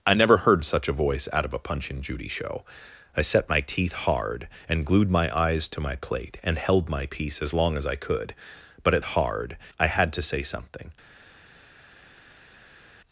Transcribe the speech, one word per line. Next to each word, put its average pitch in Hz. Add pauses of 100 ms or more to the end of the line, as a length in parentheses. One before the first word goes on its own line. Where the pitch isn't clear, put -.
I 101
never 110
heard 92
such -
a 73
voice 69
out 76
of -
a 64
Punch -
and 67
Judy -
show. - (520)
I -
set -
my 76
teeth 90
hard, 60 (200)
and 80
glued 95
my 82
eyes 82
to -
my 69
plate, -
and 85
held 92
my 71
peace -
as 73
long 82
as 69
I 67
could; - (480)
but 82
at 73
hard 60 (220)
I 80
had 82
to 87
say 71
something. - (2250)